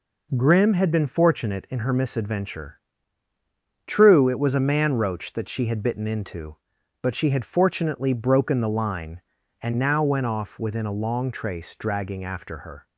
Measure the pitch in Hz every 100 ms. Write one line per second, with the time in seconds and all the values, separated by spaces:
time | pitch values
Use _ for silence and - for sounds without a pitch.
0 | _ _ _ 127 131 180 214 180 185 160
1 | 147 - 170 - 110 98 - 127 120 127
2 | 131 117 104 104 98 - 71 - _ _
3 | _ _ _ _ _ _ _ _ - -
4 | 214 165 127 120 143 131 135 147 151 123
5 | 104 90 - - 110 - 113 113 113 107
6 | 107 110 101 87 78 76 _ _ _ _
7 | 127 - 151 135 - 175 185 - 160 143
8 | 135 120 120 135 135 131 113 110 107 92
9 | 80 85 _ _ _ _ 117 117 135 151
10 | 147 135 123 110 104 - 110 110 107 101
11 | 110 120 127 - 110 87 - - 110 101
12 | 98 95 92 92 - 78 82 71 _